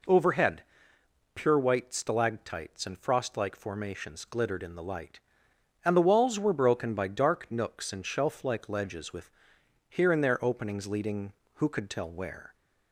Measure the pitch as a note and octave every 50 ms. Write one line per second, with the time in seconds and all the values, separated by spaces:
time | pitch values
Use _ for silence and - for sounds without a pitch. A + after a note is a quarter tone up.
0 | - - F#3+ F#3 D#3 F3+ - D#3 D#3 G2+ E2 - - _ _ _ _ _ _ _
1 | _ _ _ _ _ _ _ - - D#3 D3+ D3 C3 B2+ B2+ B2+ - _ - -
2 | - - A2 A2+ A#2 A2+ A2 G#2 _ - F#2+ E2 D#2 - _ - - F#2 F#2 -
3 | - - B2+ B2 B2 - - A2+ G2+ G2 - - - A2 G2 G#2 G#2 G2+ F#2+ -
4 | - - D#2 - - _ - A#2 A#2 G2+ F#2+ F2+ F#2+ E2+ E2+ F2 E2 F#2 G2 F2
5 | D#2 C#2+ - - _ _ _ _ _ _ _ _ _ _ _ _ _ F3 F3 F3
6 | E3+ F3+ G3+ A3 B3 B3+ A3 G#3 G3+ G#3+ F3+ C#3+ C3 B2 A#2+ A#2+ - A#2 A2 G2+
7 | G2 F#2+ G2+ A#2 C3+ D3+ F3 - - _ A#2 A#2 A2 - _ - - - G#2 F#2+
8 | F2+ - - - C#3 D3+ - - - C3+ A#2 G#2 - - G#2 G2+ G2+ F#2+ F2 E2
9 | D2+ - - F2 - _ _ _ _ _ _ _ _ _ _ _ _ _ - -
10 | F3 F3+ E3+ D3+ C#3+ C3 B2 - B2 B2 B2 - A#2 G#2 G2+ G2+ G2 G2+ G#2 G#2
11 | G2+ G#2+ G#2 G#2 G2 G2 - _ _ _ _ - D3+ D3 - - G#2 G2 - A2
12 | F2+ E2 E2+ E2+ F#2 D#2+ - - - - _ _ _ _ _ _ _ _